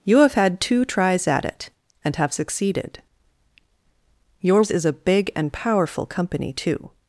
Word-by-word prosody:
You 215 +5 +5
have 290 -1 +7
had 195 -5 +2
two 250 0 +2
tries 185 -5 +1
at 150 - +1
it - - -8 0.3
and 150 0 -2
have 145 -3 -1
succeeded. 195 +6 -3 1.4
Yours 205 +3 +4
is 170 -2 -1
a 155 - +2
big 185 +6 +1
and 150 -2 -2
powerful 200 -9 -1
company 175 -7 -5
too." - - -4
185 Hz, 155 wpm, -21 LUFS, 155-205 Hz, 1.4 s, have